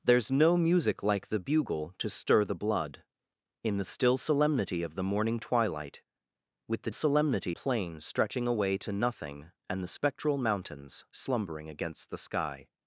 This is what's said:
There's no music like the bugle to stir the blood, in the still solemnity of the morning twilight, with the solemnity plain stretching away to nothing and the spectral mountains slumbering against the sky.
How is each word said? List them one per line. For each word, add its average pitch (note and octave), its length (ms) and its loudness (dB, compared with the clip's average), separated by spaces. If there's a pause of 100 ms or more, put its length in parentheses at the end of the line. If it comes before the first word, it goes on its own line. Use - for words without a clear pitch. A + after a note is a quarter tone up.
There's B2 280 4
no D#3 260 6
music E3 460 2
like G2+ 240 2
the G#2+ 120 -2
bugle F2+ 600 -2
to A2+ 100 -4
stir A2 340 2
the G2 120 0
blood, F2 480 -2 (600)
in G#2 140 0
the G2 60 0
still B2 340 2
solemnity C#3 640 2
of D#2+ 140 -6
the F#2 80 -2
morning G#2+ 360 0
twilight, F2+ 640 -2 (640)
with A2+ 140 -2
the - 100 -2
solemnity C#3+ 640 2
plain F2 480 -2
stretching A#2+ 480 -2
away G2+ 300 2
to G2+ 160 -4
nothing F2 580 -4 (180)
and F#2+ 140 -4
the F2+ 60 -4
spectral C#3+ 480 -2
mountains F2+ 720 -2
slumbering D#2+ 580 -2
against D#2 400 -6
the F#2 80 -6
sky. C#2+ 520 -4 (180)